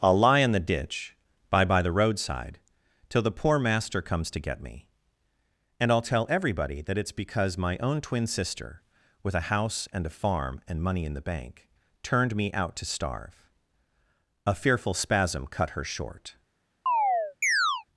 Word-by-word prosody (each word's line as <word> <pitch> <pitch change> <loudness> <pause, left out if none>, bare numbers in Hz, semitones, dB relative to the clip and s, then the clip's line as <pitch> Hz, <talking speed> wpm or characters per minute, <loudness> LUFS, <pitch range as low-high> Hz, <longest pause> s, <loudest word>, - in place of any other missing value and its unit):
I'll 95 -1 +7
lie 125 +7 +8
in 130 -4 +6
the 100 - +3
ditch 80 - -3 0.4
by 95 +1 +7
by 95 -1 +4
the 90 - 0
roadside 100 - 0 0.5
till 120 - +2
the 115 -3 -2
poor 155 -1 +4
master 110 -4 +1
comes 85 -1 -3
to - - -5
get - - -6
me - - -16 0.9
and 120 0 +4
I'll 115 0 +5
tell 115 -1 0
everybody 115 - 0
that 95 +5 -4
it's 105 - -2
because 95 -2 -2
my 90 0 -1
own 140 +5 0
twin 120 -4 -2
sister, 95 -6 -4 0.4
with 100 -2 -3
a 85 -3 -1
house 105 +1 -1
and 90 -4 -4
a 80 - -6
farm 80 -7 -3
and 85 -2 -5
money 90 -2 -1
in 75 - -6
the 70 - -8
bank, 75 -7 -9 0.3
turned 125 -3 +2
me 100 -1 -1
out - - -3
to - - -6
starve" - - -6 1.0
A - - +3
fearful - - +2
spasm - - +1
cut - - -2
her - - -6
short. - - -8
100 Hz, 165 wpm, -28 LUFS, 85-115 Hz, 1.0 s, lie